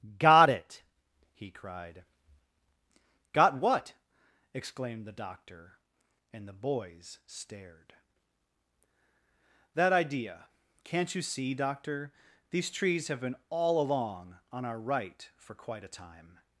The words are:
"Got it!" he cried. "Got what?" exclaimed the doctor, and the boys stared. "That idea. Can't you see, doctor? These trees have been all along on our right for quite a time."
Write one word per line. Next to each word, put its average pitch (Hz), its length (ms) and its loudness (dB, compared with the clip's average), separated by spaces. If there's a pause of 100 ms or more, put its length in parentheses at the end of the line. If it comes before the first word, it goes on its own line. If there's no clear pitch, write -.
(180)
"Got 160 320 10
it!" - 340 -4 (500)
he 101 180 -14
cried. 87 540 -12 (1300)
"Got 160 220 6
what?" 151 380 0 (600)
exclaimed 120 520 -10
the 107 60 -14
doctor, 92 680 -14 (540)
and 104 140 -14
the 101 60 -16
boys 98 720 -8
stared. 90 680 -18 (1800)
"That 185 200 2
idea. 135 540 -2 (360)
Can't 175 320 -2
you 180 60 -2
see, 135 320 -4
doctor? 143 600 -6 (360)
These 175 220 -2
trees 170 360 -2
have 131 140 -4
been 127 160 -4 (120)
all 170 320 2
along 104 560 -2 (140)
on 127 140 -6
our 117 140 -6
right 113 580 -4
for - 180 -18
quite 107 280 -10
a 98 40 -18
time." 85 540 -20 (200)